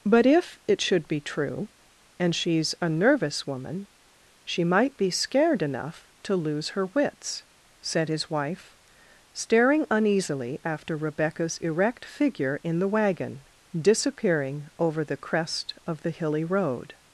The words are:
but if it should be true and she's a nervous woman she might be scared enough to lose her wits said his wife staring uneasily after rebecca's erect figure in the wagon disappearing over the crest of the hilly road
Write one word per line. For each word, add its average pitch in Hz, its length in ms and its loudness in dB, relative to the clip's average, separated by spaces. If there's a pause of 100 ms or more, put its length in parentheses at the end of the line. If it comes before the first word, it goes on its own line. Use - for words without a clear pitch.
but 233 200 6
if 311 320 4 (100)
it 202 140 2
should 175 260 0
be 151 140 -4
true 147 480 -6 (480)
and 175 160 2
she's 160 480 0
a 175 80 -2
nervous 175 560 0
woman 139 420 -8 (560)
she - 200 -4
might 190 340 2
be 190 140 0
scared 277 500 2
enough 139 460 -6 (160)
to 196 120 -2
lose 156 340 -2
her 190 180 -4
wits - 560 -4 (380)
said 160 260 -2
his 156 220 -4
wife 151 460 -6 (580)
staring 262 560 4
uneasily 185 760 0
after 160 320 -4
rebecca's 156 600 -2
erect 175 480 0
figure 147 580 -2
in 165 160 0
the 196 80 0
wagon 180 540 -2 (380)
disappearing 151 920 0 (100)
over 160 240 0
the 143 120 -4
crest - 580 -4 (120)
of 160 160 -6
the 170 80 -2
hilly 156 340 -2
road 165 500 -2 (200)